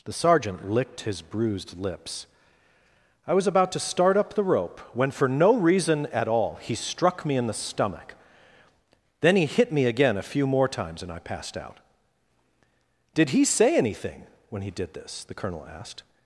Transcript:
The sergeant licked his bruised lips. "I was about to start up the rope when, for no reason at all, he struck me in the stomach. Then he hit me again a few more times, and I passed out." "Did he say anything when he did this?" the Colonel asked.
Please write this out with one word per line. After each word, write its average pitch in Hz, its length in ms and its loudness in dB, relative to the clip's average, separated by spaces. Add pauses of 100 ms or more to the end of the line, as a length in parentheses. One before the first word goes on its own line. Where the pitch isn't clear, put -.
The 107 80 -8
sergeant 110 560 2
licked 120 320 -2
his 95 200 -6
bruised 104 560 -4
lips. 90 480 -10 (1000)
"I 147 60 0
was 185 120 2
about 185 280 2
to 151 60 -6
start 185 380 2
up - 160 0
the 208 100 0
rope 127 360 0 (160)
when, 131 160 0
for 135 180 0
no 165 260 6
reason 165 520 2
at 117 200 -2
all, 110 280 0
he - 180 -8
struck - 500 -2
me 143 140 -2
in 120 100 0
the 107 60 -4
stomach. - 640 -6 (1040)
Then 170 140 6
he 180 100 4
hit 240 260 2
me 143 140 2
again 120 320 2
a 92 60 -6
few 143 240 -2
more 135 200 2
times, 82 360 -8
and 90 80 -12
I 82 80 -10
passed - 360 -10
out." 65 240 -12 (1300)
"Did 156 160 4
he 170 160 4
say 311 320 4
anything 104 480 -4 (240)
when 101 140 -8
he 98 80 -8
did 87 240 -8
this?" - 280 -14
the - 120 -14
Colonel 87 320 -8
asked. - 360 -16 (220)